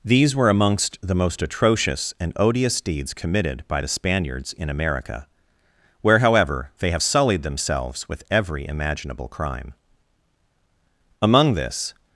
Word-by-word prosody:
These 135 +5 +4
were 125 -5 +4
amongst 100 -1 +2
the 95 0 -2
most 90 -1 -1
atrocious 110 -2 +1
and 85 -2 -5
odious 120 +3 +2
deeds 75 -8 -5
committed 85 -7 -3
by - - -3
the - - -7
Spaniards 80 -9 -2
in 80 - -8
America, 75 -2 -4 0.8
where, 110 0 +7
however, 75 - +3
they 90 - -1
have 85 -3 0
sullied 115 - +3
themselves 70 -3 -4
with - - -10
every 90 -9 -1
imaginable 75 0 -6
crime. - - -8 1.5
Among 130 +4 +6
this - - -4
90 Hz, 135 wpm, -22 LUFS, 75-110 Hz, 1.5 s, where